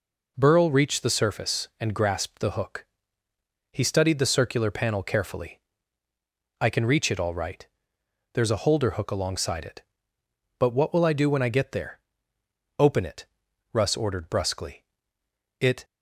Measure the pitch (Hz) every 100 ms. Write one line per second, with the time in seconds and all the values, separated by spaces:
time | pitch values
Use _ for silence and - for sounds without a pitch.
0 | _ _ _ - 139 170 170 135 143 -
1 | 120 - 107 - 95 - - _ 110 101
2 | 104 95 - _ 107 - 95 - _ _
3 | _ _ _ _ _ _ _ - 127 -
4 | 160 147 131 - 127 123 110 - 117 101
5 | - 110 92 87 82 - _ _ _ _
6 | _ _ _ _ _ _ 120 120 113 151
7 | - 101 87 85 82 - - _ _ _
8 | _ _ _ - 110 107 151 156 120 -
9 | 104 101 92 95 - 85 - - _ _
10 | _ _ _ _ _ _ 127 123 156 170
11 | 165 143 147 139 123 123 - 98 76 -
12 | _ _ _ _ _ _ _ - 143 131
13 | 82 - - _ _ _ _ 117 101 -
14 | 107 92 82 104 87 - 82 - _ _
15 | _ _ _ _ _ _ 131 127 - _